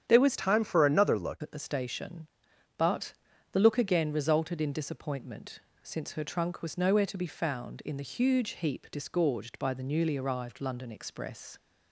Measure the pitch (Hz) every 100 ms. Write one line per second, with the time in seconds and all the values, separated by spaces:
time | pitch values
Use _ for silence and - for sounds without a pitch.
0 | - 247 269 - - 214 220 175 147 160
1 | 180 110 80 76 - - - 135 127 -
2 | - 165 156 _ _ _ _ - 165 208
3 | - - _ _ _ 190 220 240 208 175
4 | 151 151 139 156 160 156 151 139 147 123
5 | - 139 147 110 - - _ _ - 165
6 | 147 - 147 - 170 175 160 - 180 208
7 | 196 180 175 - 160 127 117 123 - 139
8 | 143 - 262 254 226 - 160 - - 147
9 | - 180 160 117 113 - 135 131 131 156
10 | 165 143 131 127 123 - 135 123 123 107
11 | - - 113 113 - - _ _ _